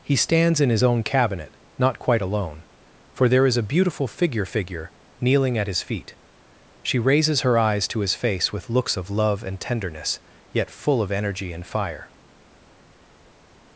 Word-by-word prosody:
He 145 Hz, -, 0 dB
stands 165 Hz, +3 st, +4 dB
in 140 Hz, -4 st, +4 dB
his 115 Hz, +2 st, +2 dB
own 120 Hz, -2 st, +3 dB
cabinet, 110 Hz, -, -1 dB, 0.2 s
not 130 Hz, -1 st, +1 dB
quite 120 Hz, -3 st, +2 dB
alone; 95 Hz, -5 st, -4 dB, 0.5 s
for 125 Hz, -2 st, +3 dB
there 130 Hz, +2 st, +5 dB
is 130 Hz, -3 st, +4 dB
a 120 Hz, -, +1 dB
beautiful 150 Hz, -, +1 dB
figure 120 Hz, -, -1 dB
figure 90 Hz, -5 st, -5 dB, 0.3 s
kneeling 130 Hz, -1 st, +3 dB
at 105 Hz, -1 st, -1 dB
his 95 Hz, -3 st, 0 dB
feet. -, -, -8 dB, 0.7 s
She 125 Hz, -, 0 dB
raises 145 Hz, +4 st, +4 dB
her 125 Hz, -3 st, +3 dB
eyes 105 Hz, -3 st, +2 dB
to 110 Hz, -, -3 dB
his 95 Hz, -2 st, +1 dB
face 105 Hz, -5 st, 0 dB
with 105 Hz, +2 st, -8 dB
looks 125 Hz, -1 st, +1 dB
of 95 Hz, +1 st, -7 dB
love 105 Hz, 0 st, 0 dB
and 95 Hz, 0 st, -7 dB
tenderness, 95 Hz, -11 st, -3 dB, 0.3 s
yet -, -, -1 dB
full 135 Hz, -6 st, 0 dB
of 100 Hz, -1 st, -4 dB
energy 100 Hz, -2 st, -3 dB
and 85 Hz, +1 st, -10 dB
fire. -, -, -6 dB
115 Hz, 170 wpm, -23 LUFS, 100-130 Hz, 0.7 s, there